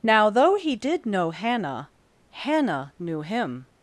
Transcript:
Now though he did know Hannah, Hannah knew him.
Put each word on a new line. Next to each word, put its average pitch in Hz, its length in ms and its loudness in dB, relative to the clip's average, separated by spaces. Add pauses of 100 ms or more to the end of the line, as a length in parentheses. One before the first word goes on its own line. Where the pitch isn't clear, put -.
Now 220 260 6
though 269 260 4
he 320 200 -2
did 262 340 -4
know 180 240 0
Hannah, 160 600 -4 (400)
Hannah 202 680 -2
knew 165 240 -4
him. 151 460 -6 (140)